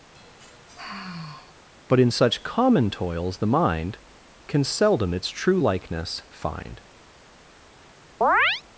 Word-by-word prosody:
But 130 -1 +5
in 120 -1 +5
such 120 -2 +2
common 230 - +2
toils 90 -1 -6
the 110 - -2
mind 90 -2 0 0.5
Can 145 -2 0
seldom 160 - +1
its 90 0 -4
true 185 0 0
likeness 90 - -3
find. - - -10
110 Hz, 90 wpm, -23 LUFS, 90-140 Hz, 0.5 s, But